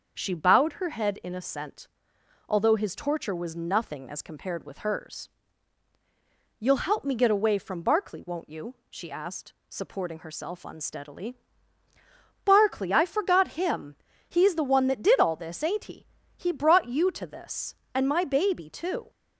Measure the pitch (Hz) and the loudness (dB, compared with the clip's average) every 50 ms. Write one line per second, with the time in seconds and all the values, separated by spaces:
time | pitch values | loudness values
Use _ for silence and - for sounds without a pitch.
0 | _ _ _ - - - 180 160 - 180 190 240 294 320 - - 370 330 277 208 | _ _ _ -8 -4 -4 -4 0 4 6 6 6 6 2 -2 -4 -6 -6 -2 0
1 | 220 208 190 - - 180 180 185 180 - - 147 151 147 _ - - _ _ _ | 0 0 0 -2 -8 -8 -6 -6 -8 -8 -8 -8 -8 -10 _ -16 -20 _ _ _
2 | _ _ _ _ _ _ _ _ _ _ - 208 185 226 220 202 214 190 - - | _ _ _ _ _ _ _ _ _ _ 0 2 4 4 4 4 2 -4 -4 -4
3 | - 277 302 302 - 226 185 170 175 165 160 165 170 170 185 220 233 - 160 131 | -2 -2 -2 0 -2 -4 -4 -4 -4 -6 -4 -4 -4 0 0 0 -2 -2 -10 -10
4 | 135 - 147 151 - - 160 147 - 190 175 165 - - 139 - - 208 202 - | -10 -10 -12 -12 -10 -12 -14 -8 -6 -6 -6 -6 -8 -12 -16 -6 -4 -4 -4 -4
5 | - - - - - _ _ _ _ _ _ _ _ _ _ _ _ _ _ _ | -6 -12 -16 -16 -16 _ _ _ _ _ _ _ _ _ _ _ _ _ _ _
6 | _ _ _ _ _ _ _ _ _ _ _ _ 214 254 269 254 - - 415 440 | _ _ _ _ _ _ _ _ _ _ _ _ 2 2 2 2 2 0 0 0
7 | - 285 262 214 254 226 214 196 202 220 208 196 - - 185 175 165 220 285 392 | 0 -4 0 2 2 2 4 2 2 2 2 0 -2 -6 -10 -2 2 2 2 2
8 | - - - 170 170 175 175 170 - - 156 160 160 240 262 _ _ _ - - | 0 -4 -14 -12 -8 -8 -8 -8 -8 -10 -10 -10 -10 -10 -12 _ _ _ -14 -14
9 | - 156 131 151 151 175 190 - - - _ _ _ _ - - 196 _ - 196 | -12 -10 -10 -8 -8 -8 -10 -10 -14 -16 _ _ _ _ -10 -10 -10 _ -6 -6
10 | 180 165 160 160 - 160 - - 143 143 175 - - 160 160 160 - - - 147 | -6 -6 -6 -10 -12 -12 -10 -8 -8 -8 -10 -10 -10 -14 -10 -10 -10 -8 -8 -10
11 | 143 - 147 165 180 240 254 _ _ _ _ _ _ _ _ _ _ _ _ _ | -12 -12 -12 -8 -8 -10 -10 _ _ _ _ _ _ _ _ _ _ _ _ _
12 | _ _ _ _ _ _ _ _ _ 392 392 415 427 403 - - 196 170 185 240 | _ _ _ _ _ _ _ _ _ 6 8 8 8 4 2 -4 -2 2 2 2
13 | 359 - - 427 359 370 359 370 370 - - - 370 349 202 156 151 143 143 _ | 2 2 -2 -4 0 2 4 4 4 0 -2 -2 0 0 0 -2 -6 -12 -16 _
14 | _ _ _ _ _ _ - 339 359 403 339 311 294 254 262 269 262 254 262 208 | _ _ _ _ _ _ 2 4 4 4 4 2 2 4 4 4 4 2 0 2
15 | 214 381 508 494 214 165 160 170 170 160 175 - 294 339 415 427 - - - - | 4 4 6 6 6 2 2 -4 -8 -10 -6 -4 -2 -2 -2 -4 -6 -10 -14 -16
16 | _ _ _ _ _ _ _ _ - 349 330 247 277 311 339 370 - 233 240 285 | _ _ _ _ _ _ _ _ -4 -4 -4 2 4 6 6 6 4 0 -2 0
17 | 349 370 - - 190 147 147 139 - - - - - - - _ _ _ _ 269 | 0 0 0 -4 -10 -10 -10 -16 -14 -12 -10 -10 -10 -12 -14 _ _ _ _ -2
18 | 262 269 294 339 370 277 285 277 370 403 370 180 156 156 - - - 359 349 - | 0 0 0 0 0 2 2 2 2 2 -2 -2 -8 -14 -12 -8 -6 -4 -4 -6
19 | - - _ _ _ _ _ | -8 -12 _ _ _ _ _